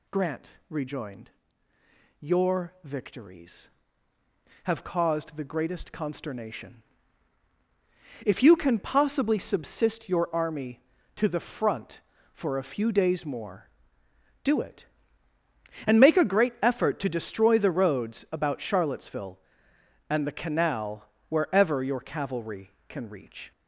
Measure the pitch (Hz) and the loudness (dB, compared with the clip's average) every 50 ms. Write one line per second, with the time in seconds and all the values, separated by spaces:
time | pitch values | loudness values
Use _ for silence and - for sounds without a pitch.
0 | _ _ - 196 185 160 131 - - - - _ _ _ 156 156 135 131 143 131 | _ _ -2 0 0 0 -2 -8 -12 -20 -20 _ _ _ -4 -4 -4 -4 -6 -6
1 | 113 104 98 98 113 - _ _ _ _ _ _ _ _ _ _ _ _ _ _ | -6 -8 -12 -16 -20 -20 _ _ _ _ _ _ _ _ _ _ _ _ _ _
2 | _ _ _ _ 147 143 170 180 185 185 185 185 175 170 _ _ - 139 139 131 | _ _ _ _ -2 0 2 2 4 2 2 0 -2 -6 _ _ -12 -8 -8 -8
3 | - - - 127 104 101 92 87 85 - - - - - _ _ _ _ _ _ | -8 -10 -14 -14 -14 -14 -16 -18 -18 -16 -16 -18 -18 -20 _ _ _ _ _ _
4 | _ _ _ _ _ _ _ _ _ _ - - _ - 170 - - - - 180 | _ _ _ _ _ _ _ _ _ _ -20 -10 _ -4 -4 -4 -4 -6 -2 0
5 | 170 165 151 156 151 - 156 151 147 143 - 160 160 165 180 160 - - - - | 2 2 0 -2 -4 -8 -10 -10 -10 -6 -4 -4 -2 -2 -4 -8 -10 -12 -8 -8
6 | 160 151 151 - - 151 131 120 113 110 110 - - 98 110 113 _ _ _ _ | -8 -6 -8 -8 -10 -8 -8 -8 -8 -10 -12 -12 -14 -16 -18 -20 _ _ _ _
7 | _ _ _ _ _ _ _ _ _ _ _ _ _ _ _ _ _ _ _ _ | _ _ _ _ _ _ _ _ _ _ _ _ _ _ _ _ _ _ _ _
8 | _ - - - - 214 190 - 247 302 339 330 - 285 240 208 - - - 269 | _ -20 -20 -2 0 0 2 6 8 8 8 8 6 0 0 0 -2 2 2 4
9 | 294 277 - 285 233 208 220 196 - - - 170 151 - - - 233 226 220 - | 4 4 2 0 0 2 0 0 0 -2 -2 -2 -2 -6 -2 0 0 0 0 -4
10 | - - 180 170 170 165 - 170 165 165 160 147 131 123 120 _ _ _ _ _ | -6 -2 0 0 0 0 0 -2 -2 -2 -4 -6 -8 -8 -10 _ _ _ _ _
11 | _ _ _ - - 196 156 170 - - - - 214 214 160 117 - - - - | _ _ _ -2 0 0 0 -2 -4 -6 -6 0 0 0 0 0 -6 -14 -20 -20
12 | _ _ _ _ _ _ _ - - 156 135 135 127 - - - 208 226 190 202 | _ _ _ _ _ _ _ -6 -4 -2 -2 -2 -4 -6 -4 -2 -2 2 2 2
13 | 185 180 180 175 - 151 131 117 110 98 92 104 - _ _ _ _ _ _ _ | 2 2 0 0 -4 -8 -8 -8 -8 -10 -12 -16 -18 _ _ _ _ _ _ _
14 | _ _ _ _ _ _ _ _ _ 262 302 240 110 87 - - - _ _ _ | _ _ _ _ _ _ _ _ _ 0 0 0 -2 -6 -10 -20 -20 _ _ _
15 | _ _ _ _ _ _ _ _ _ _ _ _ _ - - - - - 220 220 | _ _ _ _ _ _ _ _ _ _ _ _ _ -20 -20 -8 0 2 8 10
16 | 247 311 330 381 311 185 190 208 240 254 - - - 233 240 - 185 147 131 - | 10 10 8 6 2 4 4 2 2 0 0 0 0 0 2 2 0 0 0 0
17 | - 185 156 170 - - - - 220 226 226 226 190 190 165 180 190 175 156 127 | -4 -2 -2 -2 -4 -4 0 2 4 4 6 4 4 2 2 4 2 2 2 0
18 | 117 113 117 - - _ - 151 151 147 135 - - - 208 185 170 147 131 107 | -2 -4 -8 -12 -10 _ -4 -2 -2 -2 -2 -4 -4 0 0 2 2 0 -2 -6
19 | - - - 123 101 95 92 _ _ _ _ _ _ _ _ _ _ _ _ _ | -8 -10 -10 -8 -8 -8 -12 _ _ _ _ _ _ _ _ _ _ _ _ _
20 | _ _ 151 156 147 143 - - - 170 151 160 170 165 131 110 107 104 107 104 | _ _ -2 0 0 -2 -4 -6 -6 -4 0 0 0 0 0 -2 -4 -6 -8 -10
21 | - _ _ _ _ _ 156 156 151 - - 196 196 160 151 131 127 131 139 127 | -14 _ _ _ _ _ -2 -2 0 4 4 4 4 4 2 -2 0 -2 -4 -4
22 | - - - 160 143 127 131 120 110 110 107 95 95 _ _ _ _ _ - 151 | -6 -8 -6 -6 -6 -4 -4 -6 -6 -8 -10 -10 -12 _ _ _ _ _ -10 -10
23 | 120 104 107 92 92 - - - - - _ _ _ | -8 -8 -12 -14 -16 -18 -18 -18 -18 -18 _ _ _